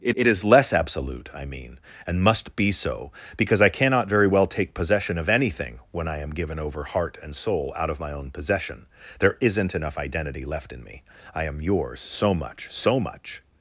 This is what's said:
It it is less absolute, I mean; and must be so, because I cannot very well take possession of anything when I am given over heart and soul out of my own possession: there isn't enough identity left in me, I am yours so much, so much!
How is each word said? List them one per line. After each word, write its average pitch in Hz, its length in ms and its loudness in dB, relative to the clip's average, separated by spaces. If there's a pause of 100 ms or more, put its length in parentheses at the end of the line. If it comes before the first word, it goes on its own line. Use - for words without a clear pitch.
It 120 140 2
it 120 140 2
is 104 180 4
less 117 300 8
absolute, 67 600 -4
I 71 120 -10
mean; 65 340 -12 (260)
and 90 160 0
must 110 320 4
be 101 160 0
so, 67 420 -4 (260)
because 110 240 4
I 101 80 8
cannot 127 400 0
very 104 180 6
well 95 180 6
take - 280 -4
possession 95 420 0
of 82 140 -2
anything 90 500 -2 (100)
when 85 160 -4
I 78 120 -4
am 73 160 -8
given 80 240 -6
over 76 260 -6
heart 85 380 -4
and 76 120 -12
soul 76 440 -2
out 82 100 -2
of 76 100 -4
my 73 140 -8
own 71 180 -10
possession: 73 560 -4 (340)
there 98 200 2
isn't 101 340 2
enough 78 240 -4
identity 73 460 -6
left 73 260 -8
in 62 140 -14
me, - 180 -20 (320)
I 80 100 -4
am 76 180 -6
yours 78 400 0
so - 320 0
much, - 360 -6
so 123 300 2
much! - 420 -8 (180)